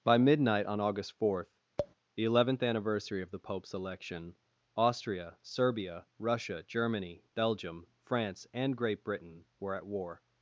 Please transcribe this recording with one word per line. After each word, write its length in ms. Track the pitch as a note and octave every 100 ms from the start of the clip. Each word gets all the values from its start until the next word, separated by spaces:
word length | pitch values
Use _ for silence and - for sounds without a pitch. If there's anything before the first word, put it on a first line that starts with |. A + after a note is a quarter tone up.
By 140 | - A#2+
midnight 480 | C3 D3+ B2+ G#2
on 140 | G2+ G#2
August 320 | G#2 G2+ F#2+
fourth, 420 | - G#2+ F#2+ - _ _ - - _ _ -
the 80 | A2
eleventh 360 | A#2 B2 C3
anniversary 600 | B2 A2+ G#2+ G#2 - G2
of 80 | F#2
the 100 | G2
pope's 320 | - G2 -
election, 640 | G2 F#2+ F#2 - E2+ E2+ - _ _ _ -
Austria, 600 | A#2 A#2+ - F#2 E2+ -
Serbia, 640 | - - B2+ A2 F#2 E2+ - _
Russia, 480 | A2+ A#2 - E2+ -
Germany, 560 | A#2+ A#2 A2 F2+ E2+ _
Belgium, 520 | - A2+ G#2 F2+ E2 E2+ _
France 440 | _ B2 G#2+ F2+ -
and 240 | B2 C3+ B2
Great 280 | A#2 G2+
Britain 420 | - G2 E2+ E2 - _
were 160 | G2
at 120 | F#2+ F2+
war. 360 | G2+ F2 E2 _ _